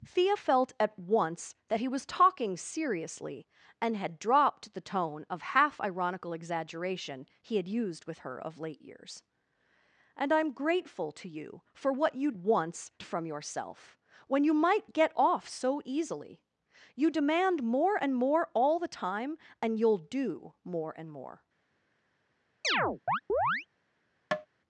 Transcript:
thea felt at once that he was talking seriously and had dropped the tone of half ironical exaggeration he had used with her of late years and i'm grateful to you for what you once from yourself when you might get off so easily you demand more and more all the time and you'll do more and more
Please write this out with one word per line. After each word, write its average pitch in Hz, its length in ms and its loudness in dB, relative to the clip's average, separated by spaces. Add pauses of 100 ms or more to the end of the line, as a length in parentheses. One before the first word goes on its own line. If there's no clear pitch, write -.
thea 381 320 2
felt 262 440 2
at 214 180 2
once 175 580 0 (120)
that 220 120 0
he 247 80 -2
was 262 180 -4
talking 269 520 4
seriously 160 880 -6 (340)
and 233 160 0
had 175 240 -6
dropped 262 540 2
the 185 80 -8
tone 160 480 -4
of 180 120 -6
half 277 380 2
ironical 180 540 -4
exaggeration 165 920 -6 (140)
he 226 160 -4
had 180 100 -2
used 202 380 -4
with 160 140 -10
her 127 220 -8
of 160 180 -8
late 156 220 -8
years - 400 -18 (960)
and 285 160 0
i'm 311 200 2
grateful 285 580 -2
to - 180 -14
you 151 320 -12 (120)
for 269 200 -2
what 277 220 0
you 277 180 0
once 175 580 0 (100)
from 165 240 -4
yourself 147 720 -8 (300)
when 285 160 4
you 311 80 4
might 339 400 2
get 311 240 4
off 277 320 2
so 269 380 -2
easily 262 560 -6 (540)
you 311 140 4
demand 320 520 2
more 277 340 2
and 277 180 0
more 277 380 2
all 285 260 4
the 339 100 -2
time 226 500 -6 (240)
and 226 180 0
you'll 220 180 4
do 185 560 -6 (120)
more 165 320 -6
and 160 120 -12
more 131 340 -14 (3250)